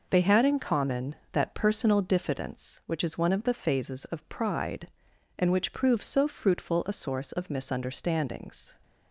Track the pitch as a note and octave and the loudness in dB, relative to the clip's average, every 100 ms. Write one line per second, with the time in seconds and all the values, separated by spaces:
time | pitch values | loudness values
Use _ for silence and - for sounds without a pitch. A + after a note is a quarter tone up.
0 | _ F#3 F3+ G#3 C#4 C#4+ - D3+ C#3 B2 | _ 2 6 6 6 2 2 0 2 0
1 | C3 - _ D3+ - - G#3+ G#3+ A3 G#3 | -4 -8 _ 0 0 2 2 4 4 2
2 | F#3 F3+ - C#3 C2+ - - - - E3+ | 2 0 2 -4 -4 -8 -10 -10 -6 -4
3 | E3 - E3+ G3 B3 A#3+ - C3+ B2+ C3 | -2 0 2 2 0 -2 0 0 -2 -8
4 | - D#3 _ - A3 D#3+ E2 - - _ | -6 -8 _ -4 -2 -2 -4 -6 -12 _
5 | _ _ _ - F3 F#3 - - C4 A#3 | _ _ _ -2 0 2 -2 0 2 2
6 | - C4+ D4 - G3 F3 - E3+ - G3+ | 2 2 0 2 2 0 0 -2 -2 -4
7 | - C3 C3 - F3+ C3+ - B2+ B2+ - | -4 -4 -4 -6 -4 -4 -2 -4 -4 -4
8 | F3 E3 C#3+ - - - - - _ _ | -2 -2 -2 -6 -10 -14 -14 -18 _ _
9 | _ | _